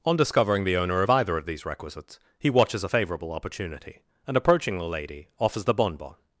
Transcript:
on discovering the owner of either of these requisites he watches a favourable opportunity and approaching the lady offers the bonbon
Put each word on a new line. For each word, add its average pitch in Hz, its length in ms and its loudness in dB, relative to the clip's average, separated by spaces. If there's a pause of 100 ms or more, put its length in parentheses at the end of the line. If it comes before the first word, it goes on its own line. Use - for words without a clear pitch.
on 165 140 2
discovering 104 460 2
the 92 140 2
owner 90 260 2
of 98 80 2
either 113 280 2
of 78 80 -6
these 80 200 -8
requisites 78 540 -12 (200)
he 143 100 0
watches 123 360 4
a 95 40 -6
favourable 85 440 -2
opportunity 80 720 -10 (260)
and - 100 -2
approaching 127 400 2
the 87 60 -4
lady 76 460 -8 (100)
offers 107 260 -2
the 120 80 2
bonbon 82 440 -2 (240)